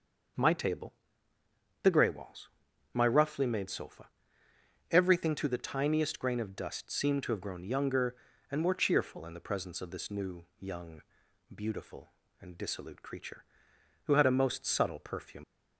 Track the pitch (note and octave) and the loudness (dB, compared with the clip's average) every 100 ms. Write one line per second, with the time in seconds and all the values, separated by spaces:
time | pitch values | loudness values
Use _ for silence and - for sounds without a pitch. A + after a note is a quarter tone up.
0 | _ _ _ - C3+ E3+ G2 F2 - _ | _ _ _ 2 2 4 0 -2 -8 _
1 | _ _ _ _ _ _ _ _ G3 D#3+ | _ _ _ _ _ _ _ _ 4 6
2 | G#2+ D2 - - - _ _ _ _ A#2+ | 4 2 -12 -16 -20 _ _ _ _ 2
3 | A#2+ B2+ D3+ - B2+ A2+ F#2+ - C#2 - | 4 6 2 0 0 0 -4 -8 -10 -12
4 | - _ _ _ _ _ _ _ _ E3 | -20 _ _ _ _ _ _ _ _ 4
5 | F3+ F3 D#3+ D3+ C#3 A#2+ - C3+ D3 D#3 | 6 2 2 0 0 -2 -2 -2 2 2
6 | D3+ - B2+ B2 G2+ G2 F2+ - - - | 0 -2 -2 -2 -4 -6 -6 -8 -8 -2
7 | C#3+ C#3+ - G#2 G2+ F2+ F#2 C3+ C#3+ C3 | 0 0 0 -2 -2 -6 -4 0 2 2
8 | B2 - _ _ _ C#3+ E3+ F3+ - D#3 | 0 -4 _ _ _ -2 0 0 2 2
9 | - - E2 E2 - G2 F2+ E2 F2+ F2 | 2 -10 -10 -12 -4 -4 -4 -8 -8 -8
10 | - G2+ F#2+ F2 F2 _ F#2+ F2 E2+ D#2+ | -4 -4 -4 -6 -14 _ -8 -6 -8 -14
11 | _ _ _ _ _ F#2+ G#2+ F#2+ - C#2 | _ _ _ _ _ -6 -4 -4 -8 -16
12 | D2 _ _ _ F#2 F2 G2+ - D#2 D2+ | -16 _ _ _ -16 -8 -8 -6 -10 -14
13 | - - - - _ _ _ _ _ _ | -12 -12 -12 -16 _ _ _ _ _ _
14 | - C#3+ C3+ C3 C3+ - - - G2+ D#2 | 2 4 6 4 2 0 -6 0 0 0
15 | - F#2 - - D2 _ _ | -8 -10 -8 -16 -16 _ _